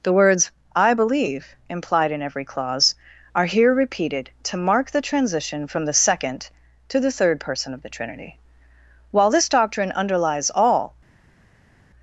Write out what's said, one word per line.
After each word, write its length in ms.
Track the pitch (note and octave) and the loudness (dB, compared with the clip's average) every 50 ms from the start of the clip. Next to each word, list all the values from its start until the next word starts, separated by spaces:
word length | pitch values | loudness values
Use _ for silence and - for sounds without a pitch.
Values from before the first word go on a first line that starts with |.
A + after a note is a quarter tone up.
| - | 0
The 100 | F#3+ F3+ | 2 4
words 360 | G3 G3 G3 F#3+ F3+ - - _ _ _ _ _ | 6 6 6 4 4 0 -4 _ _ _ _ _
"I 200 | F3 G3 A3+ A#3+ | 2 4 4 4
believe," 640 | A3+ A3 A3+ C4 D4 B3+ D3 C3+ C3+ - - - _ _ - | 2 2 0 2 0 0 -2 -4 -8 -12 -16 -20 _ _ -10
implied 440 | F3 F3 - - F3 E3 D#3 D3+ D3+ | -10 -10 -4 0 0 0 2 0 -2
in 80 | D3 | -4
every 240 | C#3+ D3 - C#3 C#3 | -6 -8 -8 -10 -10
clause, 500 | - - C#3+ C3 B2+ C3 C#3 - - - _ - - - - - _ _ | -8 -8 -6 -4 -4 -2 0 0 -2 -2 _ -18 -20 -20 -20 -20 _ _
are 120 | F3 F3+ | 0 0
here 260 | F3 F#3 A3 A#3 B3 B3+ | 2 2 4 4 4 4
repeated, 580 | C4 C4+ B3+ - - E3+ D3 C#3 C3+ B2+ - _ _ _ | 2 0 -2 -2 -4 -4 -4 -4 -6 -8 -10 _ _ _
to 120 | - - | -8 -6
mark 360 | F#3 F3+ F#3 G3+ A#3+ C4+ - | -2 0 2 2 0 0 0
the 100 | - D4 | -4 -4
transition 680 | C#4 - D4 C#4+ C4 G#3+ E3+ D3+ - - - D3+ D3 | -2 0 0 0 0 0 -2 -4 -4 -6 -8 -8 -8
from 180 | - - E3+ D#3 | -6 -6 -4 -4
the 80 | D3 D3 | 0 0
Second 560 | - - - F3+ - - C3 B2+ - - - _ _ _ _ _ _ _ | 2 2 2 0 0 -4 -8 -8 -10 -14 -20 _ _ _ _ _ _ _
to 140 | _ - C4+ | _ -2 0
the 100 | B3+ C4+ | 0 0
Third 300 | B3+ - G3 E3+ D#3+ C#3+ | 0 2 2 2 2 0
Person 320 | - - C3 - - C#3 C3 | -4 -8 -6 -6 -8 -10 -10
of 100 | B2+ - | -14 -14
the 60 | - | -16
Trinity. 500 | - - A#2 A#2 - - - - - _ _ _ _ _ _ _ _ _ _ _ _ _ _ _ | -10 -10 -10 -10 -10 -14 -18 -18 -20 _ _ _ _ _ _ _ _ _ _ _ _ _ _ _
While 200 | - G3+ G3+ G#3+ | 2 4 4 6
this 180 | B3 E4+ E4 - | 4 2 2 4
doctrine 420 | - B3+ A3+ G#3+ - A3 G3 F#3+ | 2 2 2 2 0 -4 -4 -2
underlies 600 | - - G3 G3 F#3+ F3+ E3+ D#3 D3+ D3 C#3 - | -2 -2 -2 0 0 2 2 0 0 -2 -4 -2
all 440 | - F#3 G#3+ B3 G#3 D3 - - - _ _ _ _ _ _ _ _ _ _ _ _ _ _ _ _ _ _ _ _ _ | 0 2 2 4 2 0 -2 -4 -12 _ _ _ _ _ _ _ _ _ _ _ _ _ _ _ _ _ _ _ _ _